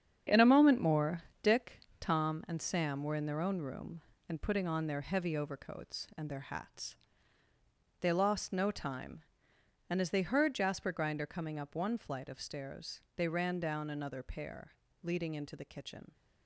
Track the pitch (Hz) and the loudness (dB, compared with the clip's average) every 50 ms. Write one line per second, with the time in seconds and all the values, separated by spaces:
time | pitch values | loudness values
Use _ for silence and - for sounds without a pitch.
0 | _ _ _ _ _ - 208 220 233 240 262 285 294 294 262 - 170 160 156 151 | _ _ _ _ _ 4 8 10 10 12 12 12 10 10 8 8 4 4 4 4
1 | 151 151 175 170 - - _ _ - 208 220 254 - - - - - _ - - | 4 2 -2 -4 -8 -14 _ _ 4 4 4 4 2 -6 -20 -20 -20 _ -16 -6
2 | - - 165 156 156 156 156 156 - - 165 156 - - - 175 160 147 139 139 | 0 0 2 2 2 0 -2 -2 -4 -6 -6 -4 -4 -2 0 0 0 0 -2 -2
3 | 143 147 151 151 147 151 147 151 170 196 196 180 151 135 - - - - 170 165 | -2 -2 -2 -2 -2 -2 -2 -2 -2 -2 -2 -2 -4 -6 -6 -8 -10 -10 -12 -14
4 | - - _ _ _ - 170 151 - - 202 202 185 170 160 160 160 151 147 143 | -16 -20 _ _ _ -8 -8 -4 -2 -2 0 0 0 0 -2 -2 -2 -2 -4 -4
5 | 139 - 190 190 175 175 156 147 147 147 143 - - - - - - _ - - | -4 -2 -2 -2 0 0 -2 -2 -2 -4 -6 -12 -10 -12 -12 -12 -12 _ -10 -12
6 | - - - - 151 147 143 135 139 - - - - - _ - - - - _ | -12 -12 -10 -10 -8 -6 -8 -8 -8 -8 -8 -8 -8 -10 _ -14 -14 -14 -14 _
7 | _ _ _ _ _ _ _ _ _ _ _ _ _ _ _ _ _ _ _ _ | _ _ _ _ _ _ _ _ _ _ _ _ _ _ _ _ _ _ _ _
8 | - 175 170 180 196 208 208 190 - - 202 185 190 208 208 - - 147 131 127 | -2 0 2 4 2 2 2 0 -4 -4 -2 -2 -2 -2 -2 -4 -6 -6 -6 -6
9 | - - - 160 - _ _ _ _ _ _ _ _ _ _ _ _ _ 175 185 | -10 -10 -14 -16 -18 _ _ _ _ _ _ _ _ _ _ _ _ _ -2 -2
10 | 185 170 - 190 180 - 240 285 302 311 254 - 196 185 196 - - - 165 - | 0 0 0 -2 0 2 2 2 2 2 0 0 -2 -2 -2 -2 -4 -6 -4 -2
11 | 160 151 151 151 147 - - 185 160 156 156 151 143 - - 165 180 208 240 220 | -2 -2 -2 -4 -6 -6 -6 -6 -6 -4 -6 -6 -8 -6 -6 -4 -2 -2 -4 -6
12 | - - 143 127 135 - 131 - - - - 147 135 135 147 - 160 - - - | -6 -8 -8 -8 -6 -10 -12 -12 -10 -10 -8 -8 -8 -10 -12 -12 -12 -12 -14 -14
13 | _ _ _ - 175 165 160 175 180 180 180 180 170 156 151 151 151 151 147 147 | _ _ _ -4 -2 -2 0 -2 -2 -2 -2 -2 -2 -2 -2 -4 -4 -4 -4 -6
14 | 147 139 139 131 127 - - 165 147 - - - - - _ _ _ _ _ _ | -6 -6 -6 -8 -10 -8 -8 -8 -8 -8 -10 -14 -16 -18 _ _ _ _ _ _
15 | - 170 175 175 170 160 156 147 147 - - - 143 _ - 143 - - - - | -4 -4 -2 -2 -2 -4 -4 -4 -6 -8 -8 -12 -14 _ -12 -12 -12 -12 -14 -14
16 | - - _ _ _ _ _ _ _ | -16 -18 _ _ _ _ _ _ _